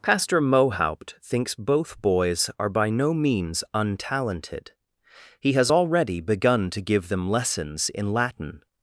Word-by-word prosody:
Pastor 180 -3 +3
Mohaupt 130 -1 +2
thinks 125 0 -3
both 140 +1 -2
boys 90 -4 +2
are 105 - -2
by 110 +1 +1
no 135 +8 +1
means 115 - -1
untalented. 105 - -4 0.7
He 140 0 +1
has 130 0 +4
already 165 - +2
begun 105 +1 +1
to 100 +3 -6
give 100 -2 -1
them 95 -2 -3
lessons 85 -10 -1
in 100 0 -5
Latin. 120 -10 -3
110 Hz, 135 wpm, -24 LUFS, 95-135 Hz, 0.7 s, has